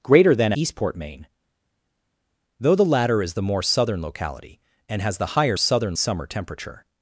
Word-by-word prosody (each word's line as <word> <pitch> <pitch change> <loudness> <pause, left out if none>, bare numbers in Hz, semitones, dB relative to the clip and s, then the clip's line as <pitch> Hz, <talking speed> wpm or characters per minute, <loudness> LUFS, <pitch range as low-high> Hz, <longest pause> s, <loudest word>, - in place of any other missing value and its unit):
greater 150 +8 +7
than 110 -3 +2
Eastport, 155 - -3
Maine, 75 -2 -13 1.3
though 155 +9 +4
the 205 0 +4
latter 120 - +2
is 85 -3 -5
the - - -5
more 100 -1 -2
southern 110 -2 +1
locality 75 - -10 0.3
and 105 -2 -6
has 100 -3 -3
the - - -3
higher 150 -1 +1
southern 115 -9 +1
summer - - -2
temperature. - - -11
110 Hz, 165 wpm, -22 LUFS, 95-140 Hz, 1.3 s, greater